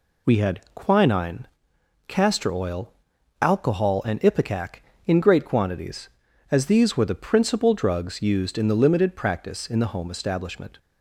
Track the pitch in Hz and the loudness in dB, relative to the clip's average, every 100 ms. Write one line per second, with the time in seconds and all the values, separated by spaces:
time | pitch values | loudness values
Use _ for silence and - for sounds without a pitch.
0 | _ _ - 110 101 87 _ - - 202 | _ _ 2 2 2 -2 _ -8 2 4
1 | 170 98 85 85 - _ _ _ _ _ | 4 2 -2 -8 -16 _ _ _ _ _
2 | - - 202 196 - 87 90 87 98 _ | -8 0 0 0 -4 -4 -4 -6 -10 _
3 | _ _ _ _ 147 190 - 95 104 98 | _ _ _ _ 0 0 -2 0 0 0
4 | 110 107 202 - - 95 85 - _ _ | -2 2 2 2 -2 -4 -6 -14 _ _
5 | - 170 196 170 - 123 95 87 92 - | 2 4 6 4 2 0 0 -4 -10 -14
6 | - _ _ _ _ 139 135 220 233 - | -18 _ _ _ _ -2 4 4 4 2
7 | 101 92 - 220 220 226 233 214 101 87 | -2 -2 0 0 0 0 0 2 0 -2
8 | 90 - 104 98 92 - 107 107 143 170 | -6 -4 -2 0 -2 -2 0 4 2 4
9 | 185 - 107 87 - 82 - 117 113 95 | 0 -2 -4 -4 -8 -14 -4 -2 -2 -6
10 | 87 87 104 92 87 - 92 _ _ _ | -8 -8 -6 -6 -8 -12 -16 _ _ _